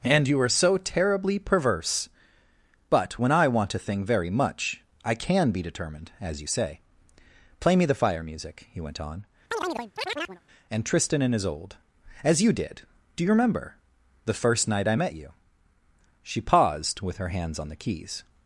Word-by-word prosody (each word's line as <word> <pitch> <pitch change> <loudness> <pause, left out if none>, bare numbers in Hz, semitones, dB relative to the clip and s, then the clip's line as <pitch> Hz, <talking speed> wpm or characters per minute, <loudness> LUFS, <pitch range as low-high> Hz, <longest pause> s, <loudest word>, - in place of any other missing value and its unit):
"And 145 -2 +5
you 145 0 +3
are 125 - +3
so 180 - +5
terribly 195 +2 +1
perverse! 125 - +1 0.8
But - - +2
when 125 +4 +2
I 155 - +6
want 115 -5 0
a - - -3
thing 100 -2 -4
very 95 -6 0
much, - - -1 0.2
I 115 0 0
can 180 - +2
be 95 -2 -4
determined, 80 -1 -10
as 80 -6 -8
you 75 - -14
say. - - -2 0.8
Play 175 +2 +4
me 180 -1 +5
the 140 - +3
Fire 85 -10 0
music," 80 -1 -12
he - - -12
went - - -10
on, 80 +6 -10 1.4
"and 110 0 -3
'Tristan 160 -2 +2
and 125 -2 +2
Isolde,' 95 -9 -4 0.5
as 160 +5 +5
you 220 -2 +6
did - - -7 0.4
do 170 - +1
you 205 - +3
remember? 225 0 +2 0.5
the - - -1
first 115 -2 +3
night 100 -2 -1
I 110 - +3
met 110 - 0
you." 75 -3 -16 0.9
She - - -6
paused, - - +3
with 90 -2 -6
her 90 -1 -5
hands 85 -4 -5
on 75 -1 -8
the 80 - -12
keys. - - -7
115 Hz, 170 wpm, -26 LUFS, -, 1.4 s, I